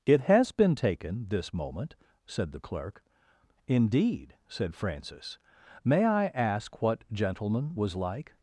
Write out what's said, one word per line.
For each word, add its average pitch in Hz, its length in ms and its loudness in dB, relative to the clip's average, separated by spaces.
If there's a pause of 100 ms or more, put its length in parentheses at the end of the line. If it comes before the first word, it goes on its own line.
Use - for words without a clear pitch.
"It 143 160 6
has 214 300 4
been 185 240 4
taken 98 540 -2
this 98 240 -2
moment," 90 420 -6 (300)
said 87 260 -4
the 69 80 -12
clerk. 87 440 -8 (640)
"Indeed!" 123 680 2 (120)
said 92 260 -4
Francis. 73 640 -8 (460)
"May 156 220 4
I 208 220 2
ask 107 540 -4
what 113 300 -2
gentleman 107 640 -2
was 104 220 -2
like?" 92 480 -6